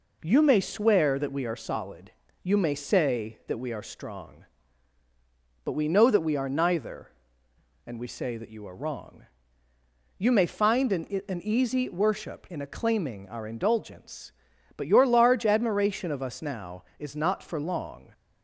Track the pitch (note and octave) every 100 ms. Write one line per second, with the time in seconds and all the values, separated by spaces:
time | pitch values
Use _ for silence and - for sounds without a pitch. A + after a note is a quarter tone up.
0 | _ _ D#3+ B3+ D4+ A3 - - G#3+ G3+
1 | D3+ C3+ C#3 C#3 A#2+ A2+ - A#2 G2 E2+
2 | F#2+ _ _ _ F3+ G3+ E3+ D3 - G3
3 | D3 B2 G#2+ - - B2 B2+ A2 - -
4 | B2 G2 D#2+ D#2 F#2 _ _ _ _ _
5 | _ _ _ _ _ _ - C3+ D3+ F#3
6 | B3 G#3 D#3+ C#3+ C3+ C#3+ F3 F3 A2+ D2
7 | - _ _ _ _ _ _ _ - A#2+
8 | A#2+ - C3 A#2 A2 A2 G2+ F#2+ D3+ A#2+
9 | F2 - A2+ _ _ _ _ _ _ _
10 | _ _ G#3 A#3 F3 - G#3 B3 C4 F#3
11 | - G3 - F3+ G#3 A3+ B3 B3+ B3+ F3
12 | G#3+ G#3 - - - D#3 C#3+ - A3+ A3
13 | D3+ G#2 G2 A#2 A2 A2+ G3 A#3 C3 F2
14 | - - - _ _ _ _ - C#3+ G#3+
15 | C4 A#3 A#3+ B3 G#3+ G#3+ A#3 G3+ G3+ -
16 | F3 C#3 C3 - D3+ A#2 F2+ F2+ _ _
17 | D3 D3 D#3+ - - D#3+ D3+ E3+ E2+ B1+
18 | C2 - _ _